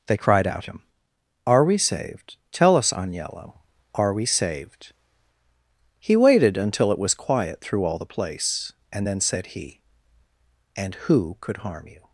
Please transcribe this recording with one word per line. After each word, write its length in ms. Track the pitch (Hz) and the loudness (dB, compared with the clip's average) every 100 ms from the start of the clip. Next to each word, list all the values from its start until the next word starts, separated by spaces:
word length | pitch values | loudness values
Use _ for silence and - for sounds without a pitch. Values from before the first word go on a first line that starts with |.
| - | -2
They 100 | 104 | 0
cried 300 | - 101 95 | 4 4 2
out 180 | - | -6
him: 200 | - - _ _ _ _ _ _ | -12 -16 _ _ _ _ _ _
"Are 200 | - 123 | 2 4
we 120 | 156 202 | 4 0
saved? 600 | - 139 - - - - _ | -2 -4 -8 -14 -20 -20 _
Tell 260 | - 180 170 | 2 4 6
us, 160 | - | 2
Agnello, 680 | - 92 87 76 - 82 _ _ _ _ | -4 -6 -8 -10 -14 -18 _ _ _ _
are 180 | - 101 | -2 0
we 120 | 101 | 0
saved?" 680 | 120 - 90 76 73 _ - _ _ _ _ _ _ _ _ _ _ _ | -2 -2 -2 -4 -12 _ -20 _ _ _ _ _ _ _ _ _ _ _
He 160 | - | 0
waited 420 | 220 262 247 113 95 | 6 6 8 4 2
until 340 | 101 - 104 | -2 0 0
it 80 | 101 | 2
was 160 | 98 | -2
quiet 460 | - - 131 85 - | -4 -2 -2 -2 -6
through 240 | - 104 | -6 -2
all 140 | 87 82 | -2 -4
the 100 | 87 | -8
place, 680 | - 90 73 - - - _ _ | -6 -6 -4 -6 -6 -10 _ _
and 160 | 104 101 | -6 -4
then 140 | 98 | -2
said 260 | - 92 - | -4 -4 -8
he: 340 | 95 71 _ _ _ _ _ _ _ _ _ _ | -14 -14 _ _ _ _ _ _ _ _ _ _
"And 200 | - 95 | -10 -8
who 420 | - - 147 82 90 | -8 2 2 2 -8
could 180 | - 104 | -12 -10
harm 280 | 117 76 - | -10 -12 -16
you? 140 | 78 _ | -20 _